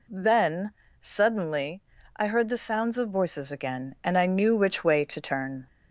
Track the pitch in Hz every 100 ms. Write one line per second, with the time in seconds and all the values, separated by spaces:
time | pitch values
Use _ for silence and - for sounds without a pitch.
0 | _ 190 202 226 175 160 202 _ _ _
1 | - - 214 220 160 151 139 185 _ -
2 | - - 214 233 220 240 - 220 233 240
3 | 233 190 180 - 139 143 131 127 135 -
4 | 175 180 180 190 214 226 196 - 165 151
5 | 147 - - 135 135 135 127 _ _